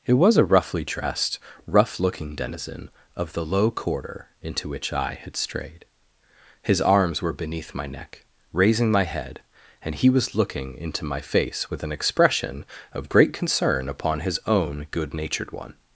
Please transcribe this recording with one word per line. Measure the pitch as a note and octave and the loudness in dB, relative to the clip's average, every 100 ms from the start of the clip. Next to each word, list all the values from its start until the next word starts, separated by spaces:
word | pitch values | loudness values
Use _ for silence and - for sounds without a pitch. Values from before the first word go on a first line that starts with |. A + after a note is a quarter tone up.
| - | 2
It | |
was | B2+ F#3 | 4 6
a | G#3+ | 6
roughly | F#2 F#2 - F2 | 6 4 4 -6
dressed, | D2+ - D2 - - - - - - | -4 -4 -4 -4 -6 -8 -14 -18 2
rough | G2 A2+ - | 4 4 0
looking | F#2 - D2+ | -2 -2 -10
denizen | D2 B1+ E2+ - - - _ _ | -6 -8 -8 -10 -10 -14 _ _
of | - F2 | -8 -4
the | - | -4
low | D#2 G2 A2 | -2 2 2
quarter | - - D2 - - - _ | 0 -2 -2 -6 -12 -16 _
into | E2 D2+ D2+ | -8 -6 -6
which | C#2 - | -6 -4
I | D2 C2+ - | -2 -4 -6
had | - - | -10 -8
strayed. | - - D2+ E2 - _ _ _ _ _ _ _ | -6 -6 -8 -14 -20 _ _ _ _ _ _ _
His | - F#2 | 0 2
arms | E2 G2 F#2 E2 | 6 4 4 0
were | F2 | -4
beneath | C#2+ D#2+ D#2+ D2 | -4 -6 -6 -6
my | - | -8
neck, | C#2+ C#2 - - _ _ _ | -8 -10 -14 -18 _ _ _
raising | E2+ G2 A2 A#2 | 4 4 4 4
my | G2+ | 2
head, | F2 D#2 C2+ C#2 _ _ - _ | 2 -4 -8 -14 _ _ -20 _
and | E2 | -8
he | D2 C3 | 4 6
was | B2+ - | 6 2
looking | G#2 G2 - C2+ | 0 0 -2 -8
into | B1+ E2 - | -6 -6 -4
my | D2 C#2 | -4 -6
face | - G2 C#2 - - | 0 0 0 -4 -8
with | D#2 | -6
an | D#2 | -6
expression | D2+ - - E3 - D2+ C2+ - - - | -4 -2 2 2 2 -6 -8 -12 -18 -10
of | - - | -8 4
great | G#2 A2+ | 6 6
concern | - E3+ - E3 C#2 C2+ | 2 -4 0 0 0 -2
upon | C#2 E2 D#2 | -2 -2 0
his | E2+ E2+ - | -2 -4 2
own | G#2+ D#2 D2 D2 | 2 2 -4 -4
good | E2+ D2+ | -4 -4
natured | D#2 D#2 - - | -4 -4 -6 -6
one. | - - - _ | -10 -12 -16 _